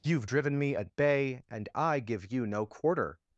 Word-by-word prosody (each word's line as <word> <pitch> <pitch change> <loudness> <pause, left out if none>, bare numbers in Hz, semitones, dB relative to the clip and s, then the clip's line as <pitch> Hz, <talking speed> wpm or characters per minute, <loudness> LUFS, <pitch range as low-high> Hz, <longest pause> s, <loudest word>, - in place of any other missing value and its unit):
You've 150 -7 +1
driven 145 +5 +1
me 140 0 +1
at 100 -2 -6
bay, 140 -3 +3
and 110 -3 -8
I 155 -2 +3
give 110 -4 -6
you 125 -3 -1
no 105 +1 -1
quarter!'" - - 0
130 Hz, 195 wpm, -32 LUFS, 110-145 Hz, -, bay